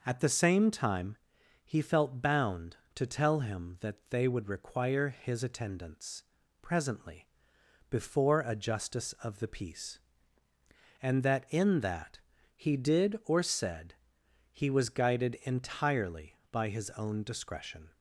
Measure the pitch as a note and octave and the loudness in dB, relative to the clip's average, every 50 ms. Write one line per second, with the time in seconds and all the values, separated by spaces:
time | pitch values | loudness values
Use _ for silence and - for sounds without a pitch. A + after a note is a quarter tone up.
0 | _ B2+ B2 - - C#3+ - - - E3+ F3+ G3 G#3+ A3 G#3 - - A2 G2 F2+ | _ -4 -2 2 2 2 4 6 6 6 8 8 6 4 4 2 0 0 0 0
1 | F2+ G2 G#2+ _ _ _ _ _ _ _ _ _ _ _ - D#3 D3 - - D#3 | -2 -6 -8 _ _ _ _ _ _ _ _ _ _ _ -2 -2 0 4 4 2
2 | D3+ C3+ C3 B2 B2+ C#3+ D3 D3 C3 G#2 F#2 F2 E2 E2+ - - _ _ _ - | 2 2 -2 -2 0 2 4 4 2 2 0 -4 -8 -12 -14 -18 _ _ _ -4
3 | C3+ A#2+ - - D3 D3+ D#3 D3+ C3 G#2+ G2+ F2+ F2 F2 F2+ - - G#2+ G#2 _ | -4 -4 0 2 4 4 4 2 0 -2 -2 -4 -6 -8 -10 -6 -6 -6 -6 _
4 | _ _ - B2 B2+ B2+ B2 B2 G#2+ G2+ G2+ F2+ - - - C#3 B2 B2+ C3+ C#3 | _ _ 0 2 2 2 2 0 -2 -2 -6 -6 -6 -6 -2 -2 0 0 2 0
5 | C#3+ C#3+ B2 - - - A#2+ A2+ B2+ A#2+ - - A#2+ G#2 F#2+ F2 F2 D#2+ D#2+ _ | 0 -2 -4 -6 -4 -4 -2 -2 -2 -6 -4 -6 -6 -6 -6 -8 -10 -12 -12 _
6 | - - - - _ _ _ _ _ _ _ _ - - F3 E3+ D3 C3+ A2 - | -14 -14 -14 -14 _ _ _ _ _ _ _ _ -6 0 0 0 0 0 -6 -6
7 | - - D#2+ - - _ _ _ _ _ _ _ _ _ _ _ _ _ - A#2 | -8 -16 -18 -18 -20 _ _ _ _ _ _ _ _ _ _ _ _ _ -4 -4
8 | - - - D3 C3+ C#3+ D3 D#3 C3+ A#2 A2+ G#2+ - A#2 A2 G#2 - - - B2 | -4 0 2 2 4 6 4 4 2 0 -4 -2 -2 -2 -2 -2 -4 -6 -6 -6
9 | - - - - - A#2 G#2 - A2+ G#2 - - G2 E2+ E2 - - - - - | -6 -6 -10 -8 -8 -8 -6 -6 -8 -8 -6 -8 -8 -8 -8 -12 -12 -14 -14 -16
10 | _ _ _ _ _ _ _ _ _ _ _ _ _ _ - _ - - _ _ | _ _ _ _ _ _ _ _ _ _ _ _ _ _ -20 _ -20 -20 _ _
11 | - C3 C3 C3 B2 C3+ C3+ C3 - - - D#3+ F#3+ G#3 F#3+ D3+ G#2+ F#2+ F2 D#2+ | -2 0 0 2 4 2 2 2 0 -2 0 2 4 4 4 4 2 0 -4 -4
12 | D#2 - - - _ _ _ _ _ _ _ _ - D3+ D3 C3+ B2+ D3 D#3 E3+ | -8 -14 -20 -20 _ _ _ _ _ _ _ _ 0 0 0 2 2 4 4 4
13 | F#3+ G3+ G#3 G#3+ _ - D#3+ F3 E3+ - - - - F#2 E2+ D#2 D#2+ E2+ - _ | 4 2 0 -4 _ 0 2 2 2 0 -2 -2 -2 -4 -4 -8 -12 -18 -20 _
14 | _ _ _ _ _ _ _ _ _ _ _ - C#3+ C#3 C3+ C3+ B2+ - - - | _ _ _ _ _ _ _ _ _ _ _ -4 -2 2 2 2 2 2 0 2
15 | B2 B2 B2 A#2+ B2 B2 A#2+ - - C3 B2+ B2+ B2 - - - D3+ D3 C#3+ B2+ | 2 4 4 2 0 -2 -2 -4 -4 -2 -2 -2 -4 -6 -6 -2 0 2 2 2
16 | G2+ F2+ E2 D#2+ D2+ D#2+ _ _ _ _ - A#2 A2 G#2+ G2 A2+ G2+ F2+ - - | 0 -2 -6 -10 -14 -16 _ _ _ _ -4 -2 -2 -2 -2 -6 -8 -8 -8 -6
17 | G#2+ G#2+ G#2+ G#2+ G#2 - A#2 - - - - - - - - D#2+ D#2+ D#2+ _ _ | -6 -4 -4 -4 -4 -6 -8 -8 -8 -10 -10 -10 -10 -12 -14 -14 -18 -20 _ _